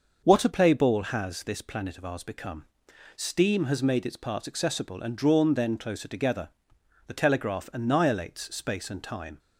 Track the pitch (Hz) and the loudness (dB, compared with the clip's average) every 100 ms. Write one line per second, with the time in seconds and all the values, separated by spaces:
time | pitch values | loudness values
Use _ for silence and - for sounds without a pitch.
0 | _ _ - 196 - - 180 139 135 107 | _ _ 6 6 6 4 4 6 4 2
1 | 95 117 92 90 - 101 - 110 95 87 | 0 -4 -4 -8 -8 -8 -8 -8 -8 -8
2 | 92 87 - - - 80 - _ _ - | -10 -10 -10 -10 -10 -12 -16 _ _ -20
3 | - - - - 190 202 135 135 135 127 | -20 -10 -4 2 4 4 0 2 2 2
4 | 120 - 127 104 - - 165 - 113 92 | -2 -8 -8 -8 -8 -4 -2 -2 -8 -6
5 | 117 113 143 156 156 131 117 113 117 101 | -8 0 4 4 4 2 0 -2 -6 -8
6 | - 95 131 117 78 _ _ _ _ _ | -8 -2 -2 -2 -8 _ _ _ _ _
7 | - - 151 139 110 95 - 123 117 147 | -14 0 2 2 0 -4 -6 -4 2 4
8 | 165 104 85 - - - - 98 - 95 | 4 0 -4 -12 -12 -8 -6 -6 -8 -12
9 | - 107 80 73 _ | -8 -10 -10 -14 _